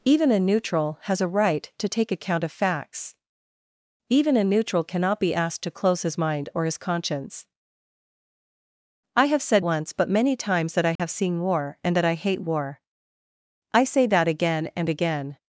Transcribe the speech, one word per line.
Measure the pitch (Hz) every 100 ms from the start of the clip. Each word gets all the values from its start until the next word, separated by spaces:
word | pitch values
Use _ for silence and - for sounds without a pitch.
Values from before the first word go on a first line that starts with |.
Even | 254 302 302
a | 208
neutral | 185 208 - 165 151 151
has | - 190
a | 180
right | 196 208 151 - -
to | 202
take | - 226
account | 180 - 170
of | 160
facts. | - 190 156 - - - _ _ _ _ _ _ _ _ _ _
Even | 262 302
a | 254
neutral | 196 208 226 180
cannot | 160 175 185 202
be | 180
asked | 170 170 -
to | 170
close | - 190 180
his | 165 156
mind | 160 147 143
or | -
his | 160 -
conscience. | - 170 - 143 135 - - _ _ _ _ _ _ _ _ _ _ _ _ _ _ _ _
I | 240 285
have | 294
said | - 214
once | 175 160 156
but | - 180
many | 202 262 254
times | 208 180 165
that | - 165
I |
have | 165 170
seen | - 185 170
war | 180 170 143 -
and | 175
that | 175
I | 170 165
hate | 202 190
war. | 165 156 139 143 _ _ _ _ _ _ _ _ _
I | 226
say | 262 277 247
that | 190 165
again | 156 170 160 165 -
and | 165
again. | 156 170 151 139 143 _